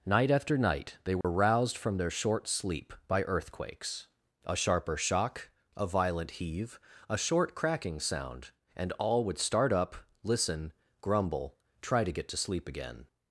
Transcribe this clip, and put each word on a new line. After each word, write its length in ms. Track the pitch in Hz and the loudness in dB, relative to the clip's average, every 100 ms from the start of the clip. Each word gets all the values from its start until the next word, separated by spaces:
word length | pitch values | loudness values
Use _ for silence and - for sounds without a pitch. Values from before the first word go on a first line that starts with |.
Night 260 | - 104 131 | 4 4 6
after 260 | 139 - 147 | 2 2 2
night 400 | 110 71 - - | 4 2 -4 -8
they 100 | - | -2
were 180 | 92 90 | 2 2
roused 460 | 87 104 113 123 - | 4 4 4 2 -2
from 200 | 117 95 | -2 0
their 120 | 87 | 0
short 380 | - 110 110 - | 0 0 0 0
sleep 460 | - 98 80 - - - | -2 -2 -4 -6 -20 0
by 140 | 95 | 0
earthquakes. 840 | - 90 - - - - - - - _ _ _ | 2 -2 -2 -10 -10 -8 -10 -10 -14 _ _ _
A 100 | - | -4
sharper 420 | 90 - 90 - 76 | 0 2 2 2 -2
shock, 540 | - 92 117 - - _ _ - | 0 2 0 -4 -16 _ _ -6
a 80 | |
violent 460 | 101 95 90 85 82 | 0 2 2 0 -4
heave, 480 | - 85 82 117 - - - - | -6 -6 -4 -6 -10 -20 -20 -6
a 100 | 107 | -2
short 360 | - 165 170 | 2 2 0
cracking 460 | - 160 160 95 78 | 0 -2 -2 -4 -4
sound, 500 | - 71 65 62 - _ _ | -4 -4 -6 -10 -16 _ _
and 180 | - 92 | -6 -6
all 300 | - 110 120 | -2 2 2
would 140 | 107 82 | 2 -2
start 340 | - 107 135 | 0 2 4
up, 240 | 95 90 - - _ | 2 0 -4 -20 _
listen, 500 | 98 117 - 80 80 - _ _ | -2 0 0 -2 -6 -12 _ _
grumble, 560 | 98 104 92 73 69 _ _ _ | 0 2 2 -2 -6 _ _ _
try 200 | - 123 | 0 2
to 80 | 95 | 2
get 160 | 76 - | -2 -6
to 80 | - | -6
sleep 300 | - 90 76 | -2 -4 -4
again. 380 | 69 64 58 62 _ _ | -10 -10 -12 -18 _ _